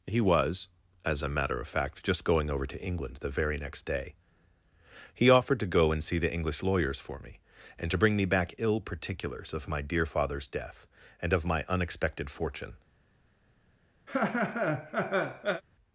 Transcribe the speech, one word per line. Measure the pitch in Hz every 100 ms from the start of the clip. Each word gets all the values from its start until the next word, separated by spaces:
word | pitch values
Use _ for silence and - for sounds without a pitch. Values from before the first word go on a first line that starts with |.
| -
He | 113
was, | 101 82 71 92 - _ _ _
as | 80 73
a | 71
matter | 73 69 62
of | 60
fact, | - 67 -
just | - 90
going | - 82 76
over | 69
to | 69 -
England | 98 85 64 65
the | 71
very | 69 76 73
next | 69 -
day. | - 69 - - _ _ _ _ _ _ - - -
He | - 123
offered | 127 - 127
to |
go | 98 90 80
and | 78
see | - 85
the | 82
English | 85 78 76
lawyers | 95 95 69 67
for | - 69
me, | 57 - _ - - -
and | 85
to | 87
bring | 107
me | 104
back | 92 95 87 -
ill | 110 107
particulars | - 90 - 95 73 58 -
of | 78 -
my | 76
dear | 71 82
father's | 80 76 71 71 -
death | 73 - - - _ - -
and | 87
of | 87
my | 85 80 -
unexpected | 92 87 - 82 - 76
fortune." | - 78 - - - _ _ _ _ _ _ _ _ _ _ _ _ - 262 214 240 208 240 185 143 - 233 - 196 143 - 254 175 _ _ _